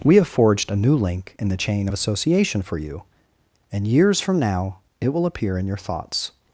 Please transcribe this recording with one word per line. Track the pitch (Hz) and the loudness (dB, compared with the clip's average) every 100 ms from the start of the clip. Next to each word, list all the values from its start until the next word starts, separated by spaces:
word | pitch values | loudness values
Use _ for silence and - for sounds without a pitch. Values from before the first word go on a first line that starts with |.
We | 139 | 6
have | 202 170 | 4 4
forged | - 113 101 - | 4 4 4 -2
a | |
new | 101 113 | 0 2
link | 151 95 92 - - | 2 0 -4 -10 -6
in | 104 | -4
the | 92 | -2
chain | - 101 | -2 -2
of | 98 | -2
association | 101 - 104 156 180 202 104 | -4 -4 -2 0 0 0 -4
for | 90 82 | -4 -8
you, | 76 76 - _ _ _ _ _ _ | -8 -12 -16 _ _ _ _ _ _
and | 104 104 | -4 0
years | 131 202 196 | 4 4 2
from | - 185 | 0 0
now | 113 92 95 92 _ _ | 0 0 -4 -8 _ _
it | 120 | -2
will | 160 | 0
appear | 175 - 101 92 | -4 -2 -2 -2
in | 95 | -2
your | 98 | -6
thoughts. | - 85 - - - _ _ | -6 -8 -6 -8 -10 _ _